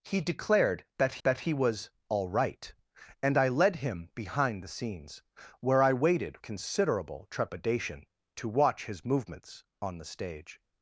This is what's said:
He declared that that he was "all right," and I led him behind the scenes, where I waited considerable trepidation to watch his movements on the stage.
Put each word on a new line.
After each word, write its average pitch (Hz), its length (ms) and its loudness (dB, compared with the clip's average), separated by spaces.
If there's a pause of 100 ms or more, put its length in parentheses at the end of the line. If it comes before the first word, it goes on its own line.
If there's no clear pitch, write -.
He - 160 0
declared 160 640 2 (120)
that 131 260 2
that 131 240 2
he 160 60 2
was 127 380 0 (180)
"all 98 200 0
right," 113 460 -2 (480)
and 139 140 2
I 135 100 6
led 165 300 4
him 98 400 -6
behind 113 440 -2
the - 140 -12
scenes, 90 480 -10 (380)
where 131 200 4
I 135 120 6
waited 131 500 2
considerable 101 880 -2
trepidation 104 760 -4 (280)
to - 140 -8
watch 127 380 2
his 104 180 -10
movements 120 580 -4 (180)
on 92 180 -6
the 80 60 -12
stage. 82 560 -12 (220)